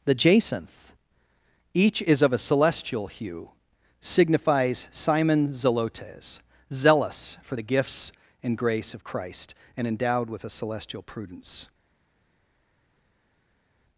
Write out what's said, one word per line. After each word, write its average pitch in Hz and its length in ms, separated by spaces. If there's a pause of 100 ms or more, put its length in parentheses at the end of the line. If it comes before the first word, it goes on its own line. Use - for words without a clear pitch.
The 139 100
jacinth, - 760 (800)
each 196 260
is 147 220
of 135 100
a 117 60
celestial 143 640
hue, 85 460 (500)
signifies 147 880
Simon 156 600
Zelotes, 117 880 (340)
zealous 135 680
for - 120
the 117 100
gifts 131 500 (280)
and 120 160
grace 113 380
of 107 80
Christ - 520 (220)
and 120 120
endowed 120 420
with 107 140
a 110 60
celestial 107 520
prudence. - 680 (2250)